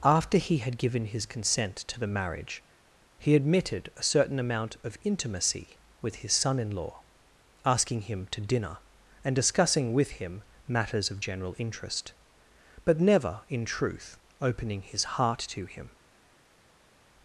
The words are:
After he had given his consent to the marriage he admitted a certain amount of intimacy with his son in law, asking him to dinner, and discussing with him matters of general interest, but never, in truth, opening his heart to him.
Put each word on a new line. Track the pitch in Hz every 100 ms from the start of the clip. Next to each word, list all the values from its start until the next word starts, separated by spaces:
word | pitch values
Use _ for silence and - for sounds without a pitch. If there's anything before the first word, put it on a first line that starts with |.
After | 143 160 - 190
he | - 160
had | 117 120
given | 123 120
his | 107 110
consent | - 120 101 - 107
to | - - -
the | 107
marriage | 101 90 76 - - _ _ _ _ _ _
he | 151
admitted | 147 139 180 - 98 -
a | -
certain | - 151 139 139
amount | 123 113 110 -
of | 120 -
intimacy | 208 196 120 95 - - - - _ _
with | 113
his | - 107
son | - 139 135
in | 107
law, | 98 78 - - _ _ _ _ _
asking | 135 127 - 117
him | 101 98 95
to | -
dinner, | 101 123 92 - - - - -
and | 139
discussing | 131 117 - 175 160 120
with | 123 139
him | - 90 92 - - -
matters | 120 104 110 98
of | 98
general | - 92 92 90
interest, | 113 - 110 - - - _ _ _ _ - -
but | - 156
never, | 185 202 104 95 -
in | 123
truth, | 113 - 120 - - - _ _
opening | 131 117 117 98
his | - 104
heart | - - 117 117
to | - -
him. | 90 - 117 - _ _ _ _ _ _ _ _ _ _ _ _